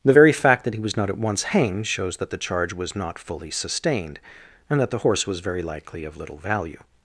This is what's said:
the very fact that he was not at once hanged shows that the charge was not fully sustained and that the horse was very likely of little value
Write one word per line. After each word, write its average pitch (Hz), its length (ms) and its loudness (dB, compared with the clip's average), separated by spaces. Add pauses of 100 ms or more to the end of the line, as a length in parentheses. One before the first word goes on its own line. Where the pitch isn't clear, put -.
the 135 100 6
very 147 200 10
fact 127 320 4
that 113 100 -2
he 110 60 -6
was 107 160 -4
not 101 140 0
at 95 80 -4
once 110 340 -4
hanged 110 340 0
shows 92 320 -4
that 95 120 -6
the 95 80 -8
charge 87 340 -2
was 90 240 -8
not 87 240 -6
fully 80 320 -10
sustained 87 680 -4 (500)
and 147 100 2
that 127 120 0
the 113 80 -4
horse 104 280 2
was 92 140 -4
very 90 220 -4
likely 78 420 -10
of 76 140 -12
little 76 200 -12
value 90 420 -6 (240)